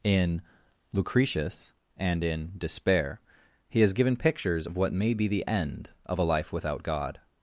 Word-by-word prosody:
In" 90 -5 +3 0.5
Lucretius" 100 - +1 0.2
and 90 -3 0
in" 80 +1 -3
Despair" 80 -2 +1 0.5
he 115 - +3
has 105 -3 +7
given 130 +3 +3
pictures 95 - +1
of 85 +2 -7
what 95 +1 +1
may 110 +5 +2
be 105 -1 +1
the 100 -1 -1
end 95 -10 -3 0.2
of 90 - -3
a 90 - +3
life 80 -2 0
without - - -3
God. - - -3
95 Hz, 160 wpm, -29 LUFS, 85-105 Hz, 0.5 s, has